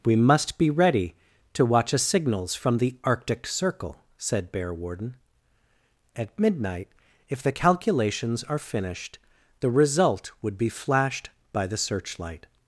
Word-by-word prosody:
"We 115 -1 +4
must 145 +7 +5
be 165 -2 +4
ready 145 - +3 0.4
to 135 - +4
watch 120 +1 +3
a - - +4
signals 115 - +1
from 125 -2 +1
the 125 +1 0
arctic 120 -2 -1
circle," 165 - -3
said 95 -2 -3
Bearwarden. 90 +5 -7 1.0
"At 115 - -8
midnight, 105 - 0 0.4
if 135 -2 -6
the 140 - +2
calculations 130 - +1
are 150 +1 -3
finished, 95 -10 -7 0.4
the 130 - +1
result 145 - +3
would 105 -3 -5
be 115 +2 0
flashed 135 +3 -1 0.2
by 100 -3 -1
the 110 - -6
searchlight." 90 -5 -5
120 Hz, 135 wpm, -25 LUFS, 100-140 Hz, 1.0 s, must